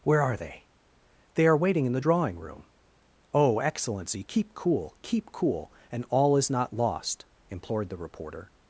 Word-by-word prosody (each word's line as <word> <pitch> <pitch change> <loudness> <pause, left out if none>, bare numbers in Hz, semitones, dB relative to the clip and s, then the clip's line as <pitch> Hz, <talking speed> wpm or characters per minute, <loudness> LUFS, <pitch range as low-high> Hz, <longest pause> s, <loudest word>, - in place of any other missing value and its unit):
"Where 150 0 +5
are 130 -6 +1
they?" 85 -5 -13 0.7
"They 160 - +5
are 160 -1 +7
waiting 175 -3 +2
in 125 - 0
the 130 - -1
drawing 160 - +2
room." 80 -1 -15 0.7
"Oh, 140 -6 +5
Excellency, 105 - -3
keep 215 - -2
cool, 175 - -1
keep 225 -2 -3
cool, - - -2 0.2
and 120 0 -6
all 140 +3 +5
is 140 0 +3
not 125 -4 -1
lost," 115 0 -2 0.2
implored 100 +2 -5
the 95 - -9
reporter. 85 -2 -13
130 Hz, 165 wpm, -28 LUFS, 105-155 Hz, 0.7 s, are